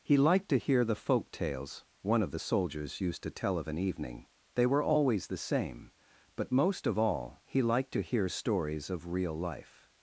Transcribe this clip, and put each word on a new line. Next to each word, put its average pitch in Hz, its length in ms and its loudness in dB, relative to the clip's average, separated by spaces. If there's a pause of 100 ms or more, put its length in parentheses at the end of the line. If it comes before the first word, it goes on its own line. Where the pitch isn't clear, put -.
He 143 140 4
liked 165 320 4
to 135 80 4
hear 127 300 4
the 110 100 2
folk - 380 0
tales 69 520 -4 (180)
one 107 200 2
of 80 80 0
the 80 80 -4
soldiers 76 640 -2
used 90 220 -2
to - 80 -4
tell 98 260 -2
of 80 100 -4
an 78 120 -4
evening 73 480 -4 (260)
(they 123 140 2
were 139 160 2
always 135 460 2
the 90 120 -6
same), 67 540 -4 (420)
but - 160 -4
most 143 380 0
of 101 100 0
all 82 460 -2
he - 180 0
liked 120 300 0
to 101 100 0
hear 98 260 0
stories 78 600 -2
of 87 220 -4
real 87 260 0
life. 80 500 -8 (160)